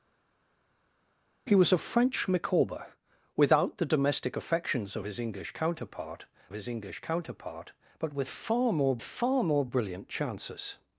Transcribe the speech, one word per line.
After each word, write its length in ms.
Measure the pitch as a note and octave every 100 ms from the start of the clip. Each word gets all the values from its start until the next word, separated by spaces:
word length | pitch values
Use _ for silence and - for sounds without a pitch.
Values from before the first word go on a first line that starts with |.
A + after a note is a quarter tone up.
| _ _ _ _ _ _ _ _ _ _ _ _ _ _ -
He 80 | G3
was 160 | E3+
a 60 | F3
French 500 | - A#3 B3 - -
Micawber, 600 | F3+ - F3+ G#2+ E2+ - _ _ _ _ -
without 400 | C#3+ D3+ F3 -
the 80 | D3
domestic 500 | D3 C#3 C#3+ - A2
affections 640 | - E3+ - C3 G2 A2+
of 80 |
his 160 | G2+ G#2
English 320 | A#2 F#2+ E2+
counterpart 760 | - D#3+ E3 G#2 - D#2+ E2+ - _ -
his 160 | G#2 G#2
English 320 | A#2+ G2 -
counterpart, 720 | - E3+ D#3+ - F2 D#2+ - - _ _
but 120 | D#3
with 160 | C#3+ C3
far 460 | - - A#3+ B3+
more 240 | E3 C3+ B2
far 420 | - - B3+ C4+
more 220 | F3+ D3 B2+
brilliant 420 | B2+ G2+ F2+ -
chances. 680 | - C#3+ G2+ - F2+ - - _